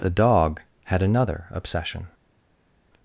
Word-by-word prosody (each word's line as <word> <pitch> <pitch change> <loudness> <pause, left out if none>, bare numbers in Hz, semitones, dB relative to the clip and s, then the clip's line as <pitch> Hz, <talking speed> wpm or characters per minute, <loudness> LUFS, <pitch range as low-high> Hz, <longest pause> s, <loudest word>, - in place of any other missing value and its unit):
The 95 - 0
dog 95 -5 +3 0.2
had 95 0 -1
another 100 -4 +1
obsession. 95 +1 -4
95 Hz, 100 wpm, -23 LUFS, 85-105 Hz, 0.2 s, dog